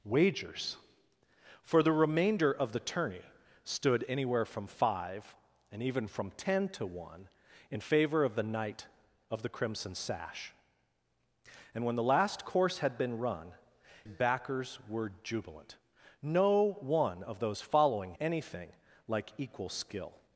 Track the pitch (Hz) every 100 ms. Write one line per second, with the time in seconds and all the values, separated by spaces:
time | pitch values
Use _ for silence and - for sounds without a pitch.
0 | 104 123 190 - 87 - - - - _
1 | _ _ _ _ - - - 165 156 156
2 | 156 156 190 214 151 - 127 113 - 175
3 | 147 90 - - _ - - - 139 120
4 | 123 131 131 120 110 - 101 - 120 95
5 | 87 98 - - _ _ _ 104 127 127
6 | 107 - 98 - - 190 196 - 98 87
7 | 80 82 95 _ _ - - 110 - 151
8 | 156 156 135 110 110 110 107 - - _
9 | _ _ _ 110 113 - 117 104 98 90
10 | - 90 82 - - _ _ _ _ _
11 | _ _ _ _ - - - 113 120 120
12 | 117 139 - - - 180 185 - 139 120
13 | 127 113 120 85 85 - _ _ - -
14 | 110 101 123 127 - 131 127 - 104 110
15 | 110 92 - 113 - 78 73 - _ _
16 | - _ 147 170 202 202 208 190 131 160
17 | 123 90 95 101 113 101 - 151 151 107
18 | 92 87 156 165 - 90 82 - _ -
19 | - 107 - - 131 - 92 - - 101
20 | 82 - _